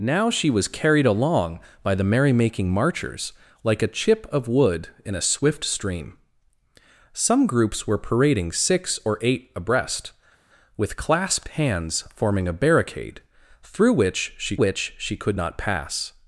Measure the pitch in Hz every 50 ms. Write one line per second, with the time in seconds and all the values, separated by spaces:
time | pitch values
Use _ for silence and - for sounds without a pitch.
0 | 104 120 147 190 220 233 233 - - 156 120 101 92 - - - - 156 156 151
1 | 139 123 101 104 127 160 175 123 87 82 82 - - - - - _ 101 98 92
2 | 95 98 107 127 143 143 123 117 117 113 - - 98 92 92 98 123 170 175 -
3 | - 64 - - - - - - - _ _ _ - 113 110 - 117 104 - -
4 | - - 220 220 - - - 147 123 120 117 135 139 101 85 82 85 - - -
5 | _ 104 98 85 - - - - 139 143 147 - - - - - - 98 90 85
6 | 71 - - _ _ _ _ _ _ _ _ _ _ _ _ - _ _ _ _
7 | _ _ _ - - - 233 277 277 196 123 120 113 104 - - - - 107 101
8 | - - 117 117 139 147 135 104 85 85 - - - - 185 175 185 - - -
9 | _ 110 107 - 113 120 131 - - _ _ - 87 90 87 - - - - -
10 | - - - _ _ _ _ _ _ _ _ _ _ _ _ - 107 - - -
11 | - - 156 175 190 180 - - - - - - 151 135 101 85 82 80 - -
12 | - - - - 123 104 98 95 92 87 85 85 135 156 165 131 98 - - -
13 | 55 53 - - _ _ _ _ _ _ - _ - - - - 208 247 240 143
14 | 101 92 - - - - - - - - 104 - 113 98 95 - - - - -
15 | - - 107 - - 113 101 95 85 85 - - - 107 98 80 71 - - -
16 | - - _ _ _